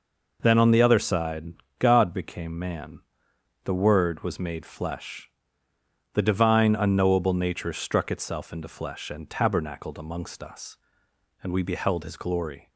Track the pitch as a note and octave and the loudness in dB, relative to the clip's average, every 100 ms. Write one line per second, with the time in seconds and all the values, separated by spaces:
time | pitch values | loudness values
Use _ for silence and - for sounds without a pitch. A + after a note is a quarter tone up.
0 | _ _ _ _ A#2+ A2+ A#2 A2+ A#2+ A#2 | _ _ _ _ 4 6 6 6 6 4
1 | - F2 D#2+ D#2+ E2 - _ _ B2 A#2+ | 2 -2 -2 -6 -10 -14 _ _ 4 4
2 | F#2 F#2+ - - E2 E2 F2 E2 D2 E2+ | 4 -2 -8 -10 -8 -6 -6 -8 -10 -16
3 | _ _ _ _ _ _ - F#2 G#2 G2+ | _ _ _ _ _ _ -4 2 4 4
4 | F2 D#2+ F2+ - F2+ E2 - - E2+ D2 | 2 -2 -8 -6 -6 -6 -10 -6 -6 -6
5 | - - - _ _ _ _ _ _ _ | -12 -16 -18 _ _ _ _ _ _ _
6 | _ - G2+ G2 A2+ A2+ A2 G#2 G2+ G2 | _ -2 0 2 4 6 4 4 2 4
7 | F#2+ F#2+ F#2 F2+ F2+ F2 E2+ - - G2 | 4 4 2 0 -2 -4 -8 -8 -2 -2
8 | - F#2 - D#2+ - E2 E2 - D2+ C#2+ | -2 -8 -6 -8 -8 -12 -12 -10 -10 -10
9 | - D#2 D#2 - A2+ F#2+ D#2 C#2+ D#2+ D2 | -12 -12 -12 -2 0 0 -4 -10 -12 -12
10 | D#2+ E2+ F2 - C#2+ - - - _ _ | -8 -8 -8 -12 -16 -14 -18 -20 _ _
11 | _ _ _ _ F#2 F#2 F2 F2 G2 F2 | _ _ _ _ -4 -2 -2 -2 0 -2
12 | D#2+ - F2 F2 D#2+ C#2 _ | -6 -8 -4 -2 -4 -8 _